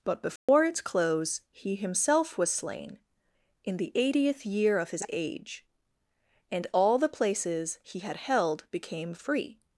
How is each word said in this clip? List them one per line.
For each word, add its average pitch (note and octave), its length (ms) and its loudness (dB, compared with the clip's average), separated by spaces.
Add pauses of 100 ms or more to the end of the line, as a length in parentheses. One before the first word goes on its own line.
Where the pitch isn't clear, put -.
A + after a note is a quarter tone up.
But F3 200 -2
before C#4 400 4
its E4 180 0
close D#3+ 600 0 (100)
he G3 240 -4
himself G#3 640 0
was F3 140 2
slain, - 460 -8 (640)
in F#3+ 140 -4
the F3 160 -4
eightieth C#4 520 2
year G#3 340 2
of E3+ 100 -4
his E3+ 240 -6
age, - 520 -6 (840)
and F3+ 220 -4
all G3+ 240 6
the D4 120 2
places F3 720 -2
he - 160 -10
had F3+ 180 -8
held F#3 540 0
became E3+ 420 -8
free. - 460 -4 (180)